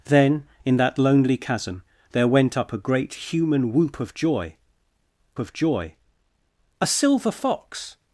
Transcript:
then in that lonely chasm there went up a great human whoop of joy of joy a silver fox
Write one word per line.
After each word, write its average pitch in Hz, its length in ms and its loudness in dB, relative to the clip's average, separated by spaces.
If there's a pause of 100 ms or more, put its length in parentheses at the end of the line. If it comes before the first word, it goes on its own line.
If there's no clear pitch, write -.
then 143 400 4 (200)
in 127 120 2
that 127 200 0
lonely 135 400 4
chasm 95 460 -8 (280)
there 123 160 2
went 131 300 2
up - 160 -4
a 113 40 -6
great 131 360 -4
human 147 600 -2
whoop 151 260 0
of 123 140 -8
joy 110 420 -4 (840)
of 117 140 -8
joy 107 420 -4 (880)
a 185 40 0
silver 277 460 0
fox - 640 -8 (180)